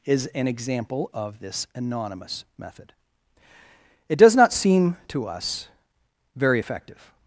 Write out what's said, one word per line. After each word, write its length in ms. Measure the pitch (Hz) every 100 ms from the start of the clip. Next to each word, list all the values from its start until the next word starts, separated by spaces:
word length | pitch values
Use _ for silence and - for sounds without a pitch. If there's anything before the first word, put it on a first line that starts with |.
is 220 | - 139 127
an 140 | 143 127
example 640 | 120 120 123 107 131 165
of 260 | 113 104 104
this 280 | 98 - -
anonymous 720 | - 123 117 107 95 87 - - -
method. 360 | 92 - 90 _ _ _ _ _ _ - - _ _ _ _
It 80 | 151
does 180 | 226
not 180 | 247 233
seem 440 | - 196 190 175 175 -
to 180 | 143 104
us 400 | 85 - - - _ _ _ _ _ _ 131
very 240 | 135 123
effective. 540 | - 110 - - - _